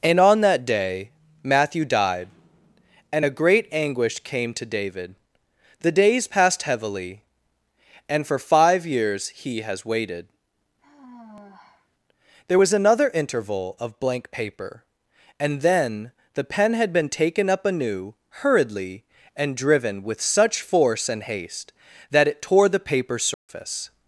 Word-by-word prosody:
"And 170 +3 +4
on 205 +4 +7
that 185 -11 +3
day 95 -2 -3 0.3
Matthew 145 +4 +2
died, 90 -8 -1 0.8
and 150 -1 +1
a 145 - +2
great 180 +10 +3
anguish 140 -7 -2
came 120 -3 -5
to 120 - -7
David. 95 -4 -7 0.6
The 170 0 +1
days 210 +6 +4
passed 185 -1 +3
heavily. 100 -4 -6 0.9
And 150 0 -1
for 140 -3 -1
five 170 +4 +4
years 105 -8 -2
he 120 -5 -8
has 95 -4 -8
waited." 110 -6 -5 2.2
There 180 +1 +3
was 195 +1 +5
another 220 +7 +4
interval 105 - -5
of 120 -1 -10
blank 125 -2 -4
paper, 105 -3 -9 0.6
and 145 -1 -2
then 125 -10 +1 0.2
the 140 - -3
pen 210 +7 +1
had 230 -4 0
been 170 -3 +1
taken 170 +7 0
up 190 +1 0
anew, 110 - -3 0.3
hurriedly, 105 - 0 0.3
and 145 -2 -3
driven 130 -7 +1
with 110 +1 -7
such 220 +2 +3
force 160 -11 +1
and 105 - -5
haste 95 -5 -9 0.4
that 145 0 +6
it 150 0 -3
tore 200 +1 +5
the 195 -1 -1
paper 125 -7 -2
surface. - - -5
140 Hz, 135 wpm, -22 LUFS, 110-180 Hz, 2.2 s, on